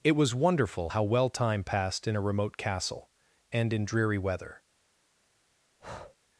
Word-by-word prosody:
It 155 +1 +6
was 150 -5 +4
wonderful 130 - +2
how 105 +6 0
well 125 +5 +3
time 110 -5 -1
passed 95 0 -2
in 110 - 0
a 105 - 0
remote 100 +1 -2
castle, 95 -4 -4 0.4
and 115 -1 0
in 110 -1 0
dreary 110 0 +1
weather. 95 -2 -5
105 Hz, 140 wpm, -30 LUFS, 100-120 Hz, 0.4 s, It